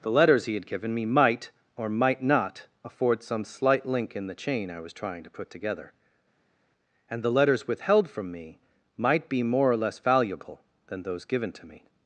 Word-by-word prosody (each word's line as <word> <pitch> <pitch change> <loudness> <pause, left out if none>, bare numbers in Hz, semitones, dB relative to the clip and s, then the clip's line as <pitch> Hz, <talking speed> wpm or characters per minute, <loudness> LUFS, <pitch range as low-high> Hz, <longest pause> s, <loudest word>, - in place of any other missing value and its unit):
The 110 - -4
letters 160 +6 +6
he 110 - -3
had 100 -4 -6
given 115 +1 -5
me 115 -1 -2
might 120 0 +3 0.3
or 110 -2 -4
might 130 +4 +1
not 145 +2 +1 0.2
afford 120 -3 0
some 115 -2 -5
slight 135 +5 +1
link 125 -3 -3
in 100 -1 -6
the 95 - -9
chain 105 -10 -4
I 85 - -10
was 85 0 -13
trying 90 -5 -8
to - - -19
put - - -12
together; - - -7 1.2
and 115 +1 -6
the 120 +1 0
letters 135 -2 +4
withheld 195 - +3
from 100 -8 -8
me 80 -2 -14 0.4
might 160 +2 +1
be 130 -4 -1
more 130 +3 +3
or 120 - +3
less 110 -2 -3
valuable 125 -6 +1 0.3
than 95 -1 -9
those 90 -1 -7
given 125 -3 -3
to - - -19
me. - - -21
115 Hz, 200 wpm, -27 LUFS, 105-130 Hz, 1.2 s, letters